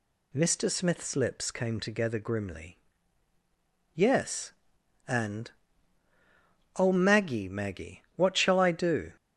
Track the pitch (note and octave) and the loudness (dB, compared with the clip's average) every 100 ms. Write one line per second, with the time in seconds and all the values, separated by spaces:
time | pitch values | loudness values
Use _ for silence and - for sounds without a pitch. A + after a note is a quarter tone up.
0 | _ _ _ C3 E3+ - A3+ - F3 E3 | _ _ _ -2 0 0 -2 0 -2 -2
1 | - C#3+ A2 - - - A#2 A2 A#2+ A2 | -4 -2 -2 -2 -10 -6 -4 -4 -6 -4
2 | A2+ A2+ G#2 A2+ G2 D#2 E2 _ _ _ | -2 -2 -4 -4 -4 -10 -16 _ _ _
3 | _ _ _ _ _ _ _ _ _ - | _ _ _ _ _ _ _ _ _ 0
4 | G#3+ C4 - - - _ _ _ _ _ | 2 2 0 -10 -10 _ _ _ _ _
5 | - B2 G#2+ G#2 A2+ _ _ _ _ _ | -4 -2 -2 -6 -10 _ _ _ _ _
6 | _ _ _ _ _ _ _ - F#3+ F#3 | _ _ _ _ _ _ _ 0 4 4
7 | F#3+ G#3 F#3 A#2 F#2+ G2 G2+ F#2 F2 F2+ | 6 4 2 -4 -4 -4 -4 -6 -12 -16
8 | _ - F#3 F#3 - F#3 F3+ E3 F3 C#3 | _ 0 2 2 2 4 4 2 0 0
9 | E2 - _ | -2 -14 _